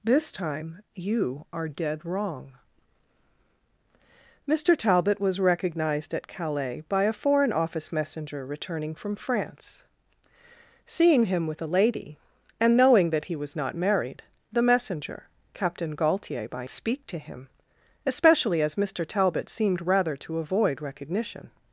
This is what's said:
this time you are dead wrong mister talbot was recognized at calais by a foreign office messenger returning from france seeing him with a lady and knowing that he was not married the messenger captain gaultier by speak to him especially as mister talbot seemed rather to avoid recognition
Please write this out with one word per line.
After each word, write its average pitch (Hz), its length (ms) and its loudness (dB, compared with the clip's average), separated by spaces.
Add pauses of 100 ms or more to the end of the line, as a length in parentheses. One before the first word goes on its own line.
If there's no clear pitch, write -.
this 254 280 2
time 160 500 -6 (140)
you 170 580 -2
are 165 140 -4
dead 156 360 -4
wrong 165 540 -6 (1900)
mister 320 280 4
talbot 185 440 4
was 190 200 0
recognized 160 760 0
at - 100 -4
calais 147 640 -4
by 196 140 2
a 214 100 2
foreign 285 400 2
office 160 380 -2
messenger 151 520 -4
returning 151 520 -6
from 208 200 -6
france - 680 -6 (1040)
seeing 320 380 4
him 175 200 0
with 156 160 -6
a 165 60 -6
lady 185 500 0 (420)
and 233 160 4
knowing 233 360 6
that 151 140 -2
he 175 100 -6
was 143 200 -8
not 131 200 -4
married 170 480 -2 (280)
the 240 120 0
messenger 240 640 0 (260)
captain 165 400 -4
gaultier 151 540 -2
by 127 220 -8
speak - 380 -4
to 165 120 -8
him 139 300 -14 (560)
especially 247 560 4
as 151 160 0
mister 196 260 -2
talbot 180 460 0
seemed 185 360 0
rather 175 300 2
to 160 220 -8
avoid 165 440 0
recognition 147 680 -6 (220)